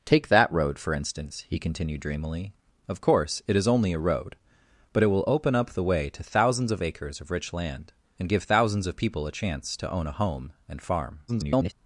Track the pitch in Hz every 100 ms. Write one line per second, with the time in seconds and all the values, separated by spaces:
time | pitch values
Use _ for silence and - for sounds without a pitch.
0 | - 156 - 104 117 82 71 71 - 73
1 | 76 - 76 - - 85 85 80 80 73
2 | 76 73 80 82 98 _ _ _ - 95
3 | - 123 73 - - 101 101 123 101 82
4 | 85 76 - - _ _ _ _ _ 110
5 | 107 98 - 147 143 123 120 - 90 85
6 | 71 - - 107 117 123 120 101 87 -
7 | 73 71 73 87 - 87 85 67 80 _
8 | _ _ 90 101 - 107 113 104 90 -
9 | 113 80 76 - 104 71 - - - 90
10 | 78 76 104 69 65 - - 71 - 90
11 | 62 76 - 117 76 127 - -